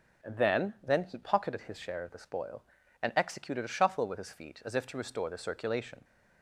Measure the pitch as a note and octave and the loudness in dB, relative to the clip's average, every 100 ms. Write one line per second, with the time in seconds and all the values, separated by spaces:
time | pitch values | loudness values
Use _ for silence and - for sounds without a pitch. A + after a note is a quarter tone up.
0 | _ _ A2 A2 A2+ G2+ G3 - C3 D3 | _ _ -10 4 6 6 2 -4 2 2
1 | F#3 A#2+ - G3+ - - - G2+ - F2+ | 2 -10 4 4 4 -6 -8 -10 -6 -4
2 | F2 F2 - F#2+ A1 - _ _ _ _ | -6 -10 -6 -4 -4 -8 _ _ _ _
3 | A#2 - F3+ - - B2+ A2+ - F#3 E3 | 2 2 0 -6 -4 -4 -2 2 2 4
4 | G#2+ G2+ F#2+ - D#2 - G2 B2 B2+ C3 | -2 -2 -8 -12 -16 -10 -2 -2 -2 -6
5 | A#2 - E2+ F2+ - E2+ A2+ A#2+ - - | -4 -2 -2 -2 -4 -2 0 -2 -4 -16
6 | _ _ _ _ | _ _ _ _